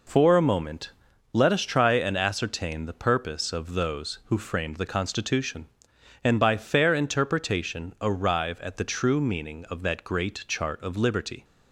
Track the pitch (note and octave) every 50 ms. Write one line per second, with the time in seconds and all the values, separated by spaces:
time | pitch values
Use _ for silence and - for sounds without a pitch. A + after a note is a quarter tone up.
0 | _ - - C#3+ D3 E3+ F3 F3+ E3 C3+ G2+ F2 D#2+ D2 D#2 D#2+ - - _ _
1 | _ _ _ _ _ _ - A2 C3 E3+ G3+ F#3 - - - C3+ A#2+ A#2 A#2+ B2
2 | E2+ G2 G2 F#2 F#2+ G2+ G#2 - B2 G#2+ - - F#2+ E2 D#2+ D#2 D#2+ D#2+ - _
3 | - A#2+ A#2+ B2+ - - D2+ D2+ - - - E2+ E2 E2+ F2+ F2+ F2 D#2+ D2+ C#2+
4 | D#2 - - - _ - A2+ G2+ - - - F2+ D#2+ D#2 D#2 F2 F#2+ - - G2
5 | F#2 - - A#2 G#2 - C3 C3 C3 - - E2 D#2+ - _ _ - _ _ _
6 | _ - - - - B2 A#2 G#2+ A2+ A2 A2 G#2 - - - C#3+ D3+ E3+ D#3 D3
7 | D3 C#3+ - C#3+ C#3 - D#3+ D#3+ - - G#2+ F2 E2 - - E2+ E2+ F#2 - _
8 | G#2 G#2+ G2 F2+ F#2+ F#2+ F2 E2 E2 E2+ F2 - - F#2+ - - G#2 - - -
9 | - B2 C3+ D3+ D3 B2 F#2+ D#2+ D2+ D2+ D2+ D#2+ F2 - F2+ E2+ F2 F2 E2 -
10 | _ - F#2 F2 F2+ G2+ - - - - - - E2+ D#2 - - - F#2 F2 G2+
11 | A2+ B2 G#2+ F#2+ - - F2+ - - _ _ _ _ _